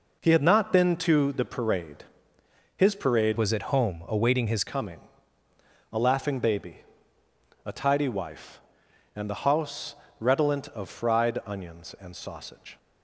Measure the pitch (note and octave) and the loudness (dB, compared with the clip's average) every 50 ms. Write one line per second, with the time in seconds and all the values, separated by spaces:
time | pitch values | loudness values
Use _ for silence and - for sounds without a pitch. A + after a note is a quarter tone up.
0 | _ _ _ _ - D#3+ D#3+ D#3 C#3 E3 G3 A3 G3 - - F3+ F3+ F3+ E3+ E3 | _ _ _ _ 2 4 4 6 6 6 4 4 4 4 4 4 4 4 2 0
1 | - E3+ D#3+ D3 C#3+ C#3+ C3 B2 B2 - - - A#2 A2 G2+ F2+ E2+ D#2 C#2+ - | 2 4 4 4 4 2 0 -2 -4 -4 -4 -2 0 2 0 0 -2 -8 -14 -18
2 | - - _ _ _ _ _ _ _ _ _ _ _ _ _ - F3+ G#3 G3+ - | -20 -20 _ _ _ _ _ _ _ _ _ _ _ _ _ 2 2 2 2 0
3 | - C3+ A#2+ A2+ A2 A2 G#2+ A2+ A2 G2 A2 G#2 - - - C3+ A#2+ G2+ F2 E2 | 0 2 2 4 4 2 2 0 0 0 0 -2 -2 0 0 0 0 0 -2 -6
4 | F2 - G#2+ G#2 A2 A#2+ B2+ B2 A#2+ G#2+ A#2 G#2 - - - C#3 A2+ F#2+ E2 E2 | -6 -2 0 2 2 2 2 2 0 -2 -2 -2 -4 -4 -4 -6 -6 -6 -10 -14
5 | - - _ _ _ _ _ _ _ _ _ _ _ _ _ _ _ _ - A2 | -18 -20 _ _ _ _ _ _ _ _ _ _ _ _ _ _ _ _ -2 2
6 | A#2+ B2+ C3+ C3+ - D3+ C#3 B2+ A2+ A#2 G#2 G2+ - F2 - - - - - _ | 2 2 2 2 0 -2 -2 0 2 0 0 0 -4 -10 -16 -18 -20 -20 -20 _
7 | _ _ _ _ _ _ _ _ _ _ _ _ _ G#2+ - - - C#3 C#3+ D3 | _ _ _ _ _ _ _ _ _ _ _ _ _ -10 -10 -2 0 0 2 2
8 | D3 C3+ G#2+ G2 F2 D#2 D#2 - - - - - _ _ _ _ _ _ _ _ | 0 -2 -2 -4 -6 -6 -10 -16 -18 -20 -20 -20 _ _ _ _ _ _ _ _
9 | _ _ _ G#2+ G#2 G#2 G2+ - - C#3 D3 D#3+ D#3 - - - - - - - | _ _ _ -8 -6 -6 -6 -2 0 0 0 0 -2 -6 -10 -12 -12 -12 -14 -18
10 | - - _ _ A2+ B2 C3+ C#3+ D3+ D3 C#3+ C#3+ C3+ - - A2+ G2 - - - | -20 -20 _ _ 2 2 2 4 2 0 0 -2 -6 -8 -10 -10 -10 -10 -8 -2
11 | - A#2 A2+ A#2 A#2 A#2 A2+ A#2 - G#2 G2+ G2 F#2 E2+ E2 E2+ E2+ - - - | 0 2 4 4 2 2 0 -4 -6 -6 -8 -6 -8 -10 -12 -14 -16 -18 -16 -14
12 | G2 F2+ F2+ - - G2 E2+ C#2+ - - - - _ - - _ _ _ _ _ | -14 -14 -14 -12 -12 -12 -12 -12 -14 -16 -18 -18 _ -20 -20 _ _ _ _ _